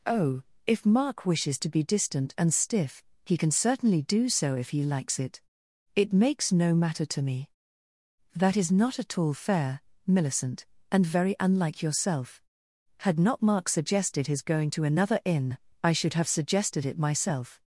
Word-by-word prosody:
"Oh, 150 - 0 0.2
if 230 -2 +1
Mark 250 +1 +2
wishes 150 -5 0
to 170 - -3
be 155 0 0
distant 145 -7 -1
and 170 -3 +2
stiff 165 - +1 0.2
he 180 -4 0
can 160 -1 0
certainly 225 - +3
do 210 - +1
so 150 - +2
if 125 -1 -6
he 150 - -2
likes 140 -2 -2
it. 130 -1 -7 0.5
It 205 0 +1
makes 220 +1 +3
no 170 -1 +4
matter 165 -1 +1
to 145 0 -4
me." 135 +1 -4 0.8
"That 190 +2 +2
is 190 -4 +1
not 230 +7 +3
at 250 - -7
all 160 -4 +1
fair, 140 -4 -2 0.3
Millicent, 145 -9 0 0.2
and 195 -1 +4
very 180 +4 +1
unlike 185 -4 +1
yourself. 155 - -2 0.6
Had 190 -5 0
not 225 +9 +2
Mark 210 -4 +2
suggested 165 -3 0
his 145 -2 -2
going 155 +1 -1
to 155 +1 -3
another 195 +9 +2
inn, 135 -7 -1 0.2
I 170 -1 +3
should 160 0 0
have 170 -2 0
suggested 165 0 0
it 135 - -5
myself." 150 -3 -2
170 Hz, 170 wpm, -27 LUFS, 145-195 Hz, 0.8 s, no